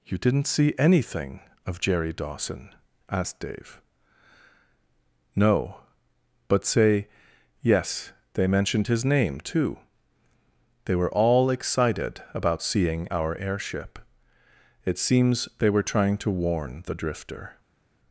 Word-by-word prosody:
"You 95 - -5
didn't 135 - +1
see 150 0 +3
anything 130 - +2 0.3
of 90 -1 -6
Jerry 85 -5 0
Dawson?" - - -7 0.4
asked - - -4
Dave. - - -12 1.5
"No, 105 +1 +2 0.7
but 100 - +2
say, 105 -2 +4 0.5
yes, - - +1 0.2
they 95 - +1
mentioned 100 +2 +2
his 115 +1 +1
name, 130 - +2
too. - - -2 1.1
They 95 - 0
were 90 0 0
all 125 +5 +5
excited 125 -3 0
about 85 -1 -1
seeing 85 -3 0
our 80 -2 -2
airship. 95 0 -6 0.9
It - - -2
seems 125 -1 +3
they 110 - +4
were 105 0 +3
trying 100 -1 +1
to 105 - -2
warn 85 -5 -3
the - - -5
Drifter." - - -9
100 Hz, 115 wpm, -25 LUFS, 90-120 Hz, 1.5 s, all